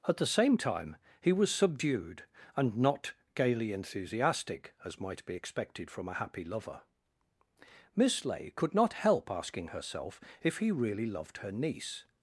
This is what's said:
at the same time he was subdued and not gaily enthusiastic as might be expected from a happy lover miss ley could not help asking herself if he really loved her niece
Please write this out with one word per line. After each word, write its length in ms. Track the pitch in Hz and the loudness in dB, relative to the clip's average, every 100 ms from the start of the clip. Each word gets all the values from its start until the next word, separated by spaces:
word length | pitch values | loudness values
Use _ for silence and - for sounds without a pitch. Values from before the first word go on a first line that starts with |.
| - | 0
at 100 | 170 | 0
the 80 | |
same 320 | 135 - 262 240 | 2 4 6 4
time 400 | 127 85 82 76 _ _ | 2 -2 -6 -12 _ _
he 100 | 175 | 2
was 220 | 185 196 | 4 4
subdued 680 | - 190 143 151 120 82 - - - - | 4 2 4 0 0 -4 -12 -18 -20 -6
and 220 | - 131 104 | 0 2 6
not 360 | 135 143 - - _ | 4 4 -8 -12 _
gaily 360 | - 127 117 110 | 0 2 2 0
enthusiastic 1000 | 98 95 101 92 110 147 160 - 76 - _ | -4 -4 -8 -4 2 2 2 -6 -8 -10 _
as 160 | 92 - | -12 -8
might 260 | 95 92 | -8 -8
be 100 | - | -8
expected 580 | 90 - - 107 - 87 | -8 -6 -6 -6 -8 -10
from 160 | - 90 | -8 -8
a 60 | |
happy 320 | 92 107 - | -6 -6 -8
lover 360 | 85 107 - 71 _ _ _ _ _ _ _ _ - - _ | -6 -6 -8 -14 _ _ _ _ _ _ _ _ -20 -20 _
miss 300 | - 254 - | 2 2 2
ley 280 | 135 92 92 | -4 -6 -8
could 180 | - 160 | -2 2
not 200 | 202 226 | 4 2
help 360 | - 214 165 - | 4 4 4 2
asking 400 | 90 - - 82 | -6 -4 -8 -8
herself 520 | 85 - 80 73 - - - | -8 -8 -8 -8 -12 -20 -2
if 180 | 165 - | -2 0
he 120 | 220 | 0
really 340 | 165 117 101 | 2 0 0
loved 340 | 113 92 80 - | -4 -4 -8 -10
her 120 | 104 | -8
niece 540 | 101 107 85 - - - _ | -4 -4 -4 -10 -12 -16 _